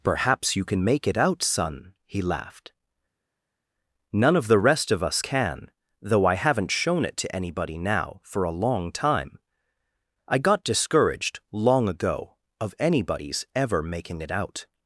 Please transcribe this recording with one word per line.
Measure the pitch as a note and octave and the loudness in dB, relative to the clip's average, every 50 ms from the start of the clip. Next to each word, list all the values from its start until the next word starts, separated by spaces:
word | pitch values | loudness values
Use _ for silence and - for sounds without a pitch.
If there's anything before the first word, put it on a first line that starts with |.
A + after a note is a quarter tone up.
| _ | _
"Perhaps | G2 E2 D2+ - B2+ C3 - - - - | 0 0 2 2 0 0 0 0 -2 -2
you | G2 F#2 | -2 -2
can | - G#2 F#2+ F2+ | 0 0 0 2
make | G#2+ C3+ D3 - | 2 2 2 2
it | - - | 0 2
out, | G#2+ C3+ F#3 F3+ - - | 2 2 2 2 -2 -4
son," | - - - F2 D#2+ C#2+ C2+ B1+ F#2 _ _ _ | -4 -2 -2 -2 -4 -6 -10 -14 -20 _ _ _
he | _ - G2 | _ -6 -4
laughed. | F2+ F2 E2 C#2+ - - - - _ - _ _ _ _ _ _ _ _ _ _ _ _ _ _ _ _ _ _ _ _ _ _ _ _ _ _ _ _ | -2 -2 -2 -4 -6 -14 -20 -20 _ -20 _ _ _ _ _ _ _ _ _ _ _ _ _ _ _ _ _ _ _ _ _ _ _ _ _ _ _ _
"None | - G#2 A#2 C#3+ F3 | 0 2 4 4 4
of | F3 B2 | 2 4
the | G#2+ A2+ G2+ | 4 4 6
rest | F#2+ C3 D#3 D3+ - - | 6 4 2 2 0 -2
of | A2 E2+ | 0 0
us | E2+ D#2 - - | 0 -2 -2 -4
can, | - - C#3 C3+ B2 F2 C#2 - - - _ _ _ _ _ _ | -4 -2 -2 -2 0 -2 -4 -8 -14 -20 _ _ _ _ _ _
though | - G2+ A2+ G#2 F#2+ | -2 2 2 4 4
I | F2+ F2+ | 4 2
haven't | F#2+ - D3+ C#3 A2+ F#2+ E2+ | 2 2 0 2 2 0 -2
shown | - - - E3 F3 E3+ A#2 | -2 -2 0 0 0 0 -2
it | D2+ _ - | -2 _ -8
to | - - - | -8 -6 -6
anybody | F#2+ F#2 F2+ D#2 F#2+ E2+ D2 D#2+ E2 | -6 -6 -6 -6 -6 -6 -6 -6 -6
now | F2 G2+ G#2+ F#2 - D2 - - | -2 0 0 0 -2 -4 -10 -18
for | _ - - G#2 | _ -6 -2 -2
a | F#2 E2+ E2 F2 | -2 0 -2 -2
long | G#2 B2 B2+ G2 F2 E2+ | -2 0 0 -2 -4 -6
time. | - - - D3 C#3+ F#2 C2+ C#2+ - - _ _ _ _ _ _ _ _ _ _ _ _ _ _ _ _ _ - | -6 -2 0 0 0 0 -2 -6 -14 -20 _ _ _ _ _ _ _ _ _ _ _ _ _ _ _ _ _ -2
I | - C3+ | -2 2
got | C3+ F#3+ G#3 - _ | 4 2 2 2 _
discouraged | - G#2+ - - - - D#3 A#2 E2+ C2+ A#1+ - - - - _ _ | -2 -2 -2 0 2 4 4 4 4 0 -2 -8 -8 -8 -10 _ _
long | - G#2+ G#2+ B2 B2+ C3 A#2 G2+ | -6 2 4 4 4 4 2 0
ago | F2 F2 - F#2 D2+ - - - _ _ _ _ _ _ | 0 0 -2 -2 -2 -2 -6 -12 _ _ _ _ _ _
of | A2 G2 - - | -8 -8 -4 -2
anybody's | C3+ E3+ F3 C3 F2+ - D#2+ D2+ D2+ C#2+ C2 - - _ _ | 0 2 2 0 0 -2 -4 -6 -6 -8 -8 -8 -8 _ _
ever | B2+ C3+ A#2+ G#2 D#2+ | -4 -2 0 0 -2
making | D#2 E2 E2+ E2+ E2 - F2 D#2+ | -2 -2 -6 -8 -8 -8 -8 -8
it | D#2+ D#2 | -6 -4
out." | F2 G2 F#2 - _ - - _ _ _ _ | -4 -4 -4 -6 _ -14 -16 _ _ _ _